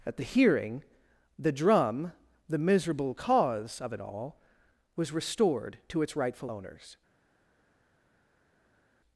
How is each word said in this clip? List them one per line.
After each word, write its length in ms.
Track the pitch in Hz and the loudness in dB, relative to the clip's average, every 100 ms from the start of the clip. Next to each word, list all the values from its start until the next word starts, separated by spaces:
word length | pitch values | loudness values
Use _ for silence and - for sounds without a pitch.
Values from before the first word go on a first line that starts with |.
At 120 | - - | -8 -8
the 60 | |
hearing, 600 | 135 240 254 127 107 123 - _ _ _ _ - | 0 4 6 4 0 -10 -14 _ _ _ _ -2
the 140 | 147 | -2
drum, 600 | 139 170 214 120 120 175 - _ _ - | 2 4 4 4 -2 -8 -12 _ _ -6
the 100 | 151 | -2
miserable 560 | 170 196 170 143 139 | 4 2 2 -2 -2
cause 720 | 123 - 254 147 110 113 - | -4 2 4 4 -2 -6 -10
of 120 | 123 | -8
it 80 | 117 | -8
all, 400 | 101 101 127 - _ _ _ _ _ | -8 -8 -10 -12 _ _ _ _ _
was 180 | - 160 | -6 -4
restored 680 | 156 - - 202 127 - - _ | -4 -6 2 2 2 -6 -14 _
to 140 | 165 | -2
its 140 | 151 151 | -2 0
rightful 360 | 127 - 131 | -2 -4 -10
owners. 480 | 107 92 - - - _ _ _ _ _ _ _ _ _ _ _ _ _ _ _ _ _ _ _ _ _ | -10 -12 -18 -20 -20 _ _ _ _ _ _ _ _ _ _ _ _ _ _ _ _ _ _ _ _ _